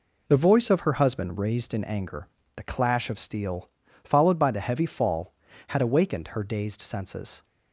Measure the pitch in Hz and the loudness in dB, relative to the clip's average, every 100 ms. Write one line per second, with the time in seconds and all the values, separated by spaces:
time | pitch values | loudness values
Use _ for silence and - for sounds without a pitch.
0 | _ _ _ 139 170 226 - 190 - 135 | _ _ _ 4 6 4 4 2 2 2
1 | 139 - 90 92 104 117 - 113 95 104 | 2 2 -6 -2 -2 -2 -2 -4 -4 -4
2 | 92 73 - _ _ - - - 120 123 | -6 -10 -12 _ _ -14 -10 -2 0 0
3 | - 107 - 107 98 90 - _ _ _ | -2 -4 -4 -4 -4 -6 -10 _ _ _
4 | - 143 170 170 143 101 104 123 160 - | 2 4 4 4 2 0 -4 -2 -2 0
5 | 110 82 92 _ _ - - 135 120 139 | -2 0 -6 _ _ -20 -6 -2 2 2
6 | 190 87 80 - 101 107 104 - - 107 | 2 -4 -6 -8 -6 -4 -4 -4 -4 -4
7 | 95 95 98 - _ _ _ | -6 -8 -8 -12 _ _ _